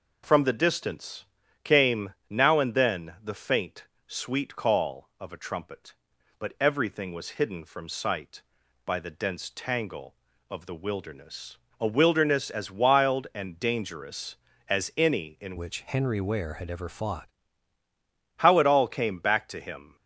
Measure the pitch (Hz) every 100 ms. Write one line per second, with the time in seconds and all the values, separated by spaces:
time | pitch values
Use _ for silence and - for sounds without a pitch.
0 | _ _ - 151 135 117 170 - 104 80
1 | - - - _ _ _ - 147 131 113
2 | 98 - _ 110 139 156 131 117 123 92
3 | 82 87 107 101 - 127 87 - - _
4 | _ - - 135 143 - 120 101 78 67
5 | _ _ 92 87 - 90 82 73 - _
6 | _ _ _ _ 101 - 143 143 110 -
7 | 95 85 - - 147 87 78 - 82 -
8 | 107 85 69 - _ _ _ _ - 90
9 | 82 78 101 87 - - - 123 104 80
10 | 65 _ _ _ _ 92 80 82 98 101
11 | 82 69 73 - - - _ _ 110 113
12 | 165 160 151 143 - 104 95 98 123 139
13 | 135 131 131 107 95 85 117 117 95 80
14 | 71 - - - _ _ - 98 - -
15 | 160 120 78 78 98 87 85 - - 131
16 | 135 104 95 110 80 76 87 87 87 -
17 | 107 82 - _ _ _ _ _ _ _
18 | _ _ _ - 165 180 143 143 120 -
19 | 117 90 104 107 - 85 90 71 73 71